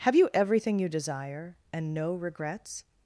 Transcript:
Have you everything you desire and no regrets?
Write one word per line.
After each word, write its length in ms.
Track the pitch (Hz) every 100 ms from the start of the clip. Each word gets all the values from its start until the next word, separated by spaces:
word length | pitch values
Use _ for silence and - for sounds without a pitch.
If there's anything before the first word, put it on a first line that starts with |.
Have 100 | 247
you 160 | 294 370
everything 460 | - 196 220 226 202
you 100 | 185
desire 680 | 156 151 135 139 143 170 175 _
and 220 | 165 160
no 220 | 156 160
regrets? 680 | 180 175 160 151 202 - - _ _